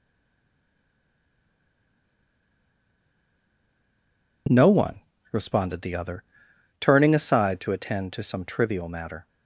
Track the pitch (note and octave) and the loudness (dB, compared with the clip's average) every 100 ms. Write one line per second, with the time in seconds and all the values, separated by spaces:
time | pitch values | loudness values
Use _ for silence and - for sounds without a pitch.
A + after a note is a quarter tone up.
0 | _ _ _ _ _ _ _ _ _ _ | _ _ _ _ _ _ _ _ _ _
1 | _ _ _ _ _ _ _ _ _ _ | _ _ _ _ _ _ _ _ _ _
2 | _ _ _ _ _ _ _ _ _ _ | _ _ _ _ _ _ _ _ _ _
3 | _ _ _ _ _ _ _ _ _ _ | _ _ _ _ _ _ _ _ _ _
4 | _ _ _ _ - B2 D#3 F#3+ F2+ - | _ _ _ _ 2 6 6 4 0 -6
5 | _ _ _ A2+ - G#2+ F#2 F2 F2+ F2 | _ _ _ -6 -2 -2 -2 -6 -8 -6
6 | F2 F2+ _ _ _ _ _ _ - C#3 | -8 -10 _ _ _ _ _ _ 2 4
7 | D3+ D3+ - B2 G2+ F#2 - F#2+ - G2+ | 6 4 2 2 2 -2 -4 -6 -4 -6
8 | F#2 - G2+ G2 F2+ - A2+ G2 E2+ E2+ | -6 -6 -6 -6 -8 -4 -4 -4 -6 -10
9 | E2 D#2+ _ _ | -10 -14 _ _